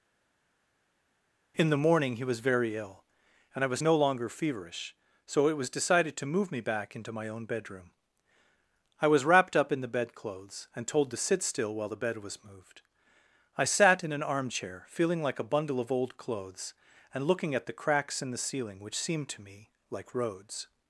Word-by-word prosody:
In 165 -3 +5
the 150 - +4
morning 145 -6 +4
he 130 - -6
was 120 -3 -2
very 120 -4 +2
ill 95 -3 -10 0.5
and 135 - -1
I - - +3
was 125 +4 -2
no 160 +1 +6
longer 135 -6 +2
feverish, 120 - -6 0.3
so 145 -1 +3
it 155 0 +2
was 130 -2 -3
decided 170 +1 +3
to 140 - -5
move 185 +7 0
me 125 -5 -5
back 110 -2 -4
into 115 0 -10
my 110 0 -7
own 115 +1 -9
bedroom. 100 -6 -8 1.1
I 155 - +6
was 150 -2 +5
wrapped 185 +2 +7
up 145 - +3
in 145 -3 -1
the 125 -1 -9
bedclothes 100 -5 -6
and 120 -1 -9
told 145 -3 +2
to 115 - -7
sit 190 -2 +2
still 105 - -1
while 105 -1 -5
the 110 - -8
bed 115 -3 -4
was 100 +1 -11
moved. 95 -3 -23 0.8
I - - +4
sat 185 -3 +7
in 155 - -4
an 145 +1 -3
armchair, 125 -11 -4
feeling 170 -1 0
like 135 -4 -2
a 110 - -7
bundle 145 -4 0
of 120 - -6
old 130 -1 -1
clothes, 95 -1 -8 0.4
and 135 +2 -4
looking 185 -5 +1
at 120 - -2
the - - -7
cracks 145 -1 0
in 130 - -6
the 120 - -7
ceiling 115 -8 -4
which 105 +1 -6
seemed 155 -6 -3
to 105 - -9
me 100 +2 -21 0.2
like - - -11
roads. 110 -5 -5
125 Hz, 195 wpm, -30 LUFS, 110-150 Hz, 1.1 s, wrapped